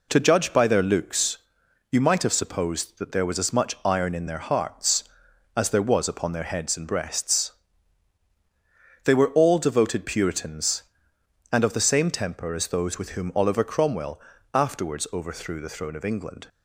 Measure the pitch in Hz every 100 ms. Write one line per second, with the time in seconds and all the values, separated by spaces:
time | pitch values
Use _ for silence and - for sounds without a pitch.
0 | _ 143 - 175 - 127 117 107 95 98
1 | - - - - _ _ _ _ _ 123
2 | 139 185 120 - - - 87 85 - _
3 | 92 98 90 87 90 123 - - 98 92
4 | 90 85 82 82 - 135 78 - - -
5 | - _ _ _ _ - 107 104 107 101
6 | 80 - 85 82 80 92 80 - 80 92
7 | 80 - - - - _ _ _ _ _
8 | _ _ _ _ _ _ _ _ _ _
9 | - 131 139 156 165 175 147 120 110 107
10 | - 107 95 - 82 78 - - _ _
11 | _ _ _ _ _ 120 113 110 - 139
12 | 165 - 92 - 85 82 - 90 90 -
13 | 92 - 90 101 101 101 110 - 156 98
14 | 73 78 - _ _ 127 139 - 87 76
15 | - 92 82 - - 82 78 - 78 78
16 | 98 110 87 - - _